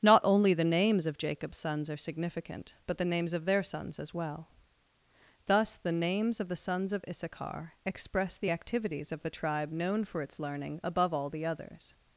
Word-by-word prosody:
Not 215 +1 +11
only 195 -1 +7
the 165 - +2
names 180 +3 +5
of 155 -2 -2
Jacob's 150 -1 -4
sons 150 -2 -2
are 150 -1 -5
significant, 165 +2 -5
but 180 - -2
the 180 - +1
names 170 -1 0
of 170 -2 -2
their 195 +1 +5
sons - - -5
as 150 - -8
well. 160 -1 -5 1.0
Thus 215 +2 +4
the 175 - -2
names 195 +8 +1
of 210 - -2
the 180 - -3
sons 185 +3 -1
of 200 -3 -2
Issachar 165 -1 -7
express 190 -1 -1
the 195 -4 0
activities 170 -4 -2
of 160 -1 -5
the 160 - -3
tribe 150 -1 -2
known 190 +7 0
for 165 -5 -4
its 140 - -7
learning 145 +1 -5
above 175 -1 +2
all 140 0 -2
the 155 +1 -5
others. 70 - -6
170 Hz, 190 wpm, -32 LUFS, 155-190 Hz, 1.0 s, Not